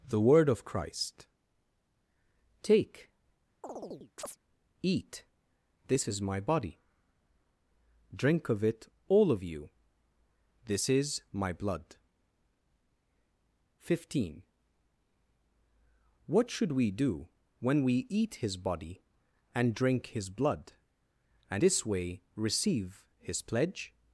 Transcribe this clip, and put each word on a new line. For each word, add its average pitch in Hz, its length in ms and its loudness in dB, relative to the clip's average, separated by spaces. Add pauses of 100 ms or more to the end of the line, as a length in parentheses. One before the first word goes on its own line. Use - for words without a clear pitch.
The 110 140 0
word 143 280 8
of 117 160 -2
Christ: - 600 -8 (1400)
Take, - 480 2 (1700)
eat, - 420 -2 (640)
this 123 220 0
is 101 120 -6
My 98 200 -2
body; 110 380 -2 (1300)
drink 147 360 0
of 107 120 0
it, 107 280 -2 (180)
all 196 240 6
of 101 100 2
you, 78 280 -10 (960)
this 101 240 -2
is 143 420 0
My 95 220 -2
blood. 90 420 -6 (1800)
Fifteen. 98 640 -4 (1800)
What 196 260 2
should 175 220 -2
we 127 180 2
do 98 380 -2 (320)
when 135 240 2
we 127 240 2
eat 214 260 -2
His 98 220 -4
body 90 440 -6 (540)
and 120 200 2
drink 127 320 0
His 98 220 -6
blood, 98 440 -4 (760)
and 98 140 0
this 185 280 2
way 90 360 -4 (140)
receive 107 720 -2 (100)
His - 220 -8
pledge? - 540 -4 (180)